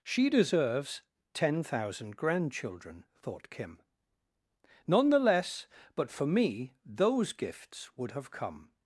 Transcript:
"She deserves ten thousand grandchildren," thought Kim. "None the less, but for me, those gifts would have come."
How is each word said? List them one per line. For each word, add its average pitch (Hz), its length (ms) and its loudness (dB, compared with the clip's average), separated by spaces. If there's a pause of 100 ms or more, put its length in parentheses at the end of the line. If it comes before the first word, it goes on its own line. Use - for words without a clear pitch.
"She 262 260 2
deserves 147 720 2 (320)
ten 160 300 2
thousand 107 540 -4
grandchildren," 120 880 -4 (160)
thought - 280 -10
Kim. 85 320 -12 (1040)
"None 240 220 6
the 285 100 6
less, 190 480 2 (280)
but - 140 -2
for - 160 -4
me, 143 480 0 (100)
those 208 500 0
gifts - 640 -10
would 123 160 -6
have 127 200 -10
come." 82 400 -10 (140)